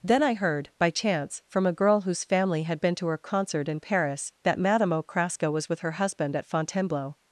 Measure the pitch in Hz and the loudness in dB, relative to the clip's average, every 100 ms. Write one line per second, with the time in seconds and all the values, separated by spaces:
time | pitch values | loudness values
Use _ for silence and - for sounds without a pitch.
0 | 180 254 294 220 190 147 143 _ 170 - | 2 2 4 0 -2 -2 -6 _ 0 2
1 | 214 170 143 - _ 190 190 165 202 208 | 0 0 -4 -12 _ 0 0 4 4 4
2 | 190 170 - 185 190 160 160 160 180 180 | 2 -4 0 2 2 0 -2 0 0 0
3 | 170 156 - 196 196 156 147 156 - 190 | -2 -4 -2 -2 0 -2 -2 -6 -2 0
4 | 151 143 - _ 180 - 185 220 196 160 | 0 -2 -10 _ -2 2 2 4 2 0
5 | - 185 175 - 156 156 - 165 170 160 | -2 -2 -2 -2 -2 -2 -2 -4 -4 -2
6 | 196 - 147 147 - 165 160 196 190 147 | -4 -2 -2 -2 -2 -4 -2 -2 -2 -4
7 | 135 - _ | -6 -12 _